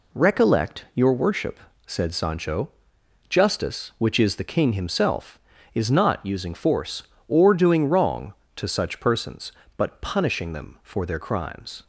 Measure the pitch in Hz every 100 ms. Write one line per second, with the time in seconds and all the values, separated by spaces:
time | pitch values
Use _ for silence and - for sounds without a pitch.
0 | _ - 175 208 220 85 76 - - -
1 | 127 127 196 202 - - - _ - -
2 | 85 85 82 82 - 80 151 _ _ _
3 | _ _ _ 185 202 - 71 - - _
4 | 113 - 104 - 95 - 139 101 90 -
5 | 208 - - - _ _ _ 110 110 147
6 | 202 - 95 98 87 82 165 104 - -
7 | - _ - 156 196 185 175 165 139 185
8 | 123 60 67 - _ - 101 - 90 -
9 | 123 117 - - - _ _ - 104 _
10 | - 202 165 - 85 78 52 - _ 101
11 | 87 80 - 98 69 - - -